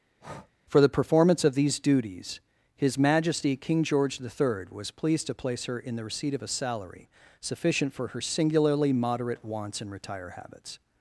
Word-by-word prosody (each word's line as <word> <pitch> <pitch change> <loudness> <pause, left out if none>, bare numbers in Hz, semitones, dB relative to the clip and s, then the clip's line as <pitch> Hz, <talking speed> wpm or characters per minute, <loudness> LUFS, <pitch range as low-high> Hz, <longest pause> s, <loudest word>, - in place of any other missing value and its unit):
For 145 - +6
the 140 - +8
performance 160 +3 +4
of 145 -4 +5
these 140 -1 +2
duties, 130 -10 -1 0.4
his 135 -1 0
majesty 150 -1 +3
King 160 +4 0
George 140 -3 0
the 125 -2 -10
Third 110 - -2
was 105 0 -9
pleased 160 -1 -1
to - - -4
place 125 -3 -5
her 125 -2 -5
in 125 -1 -8
the 115 -1 -7
receipt 140 +6 -4
of - - -5
a - - -10
salary 115 -9 -5 0.3
sufficient 150 -5 -1
for 125 -4 -6
her 120 - -9
singularly 150 0 +2
moderate 120 -1 -2
wants 110 0 -7
and 105 -3 -10
retire 100 -2 -11
habits. - - -15
135 Hz, 175 wpm, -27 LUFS, 115-145 Hz, 0.4 s, the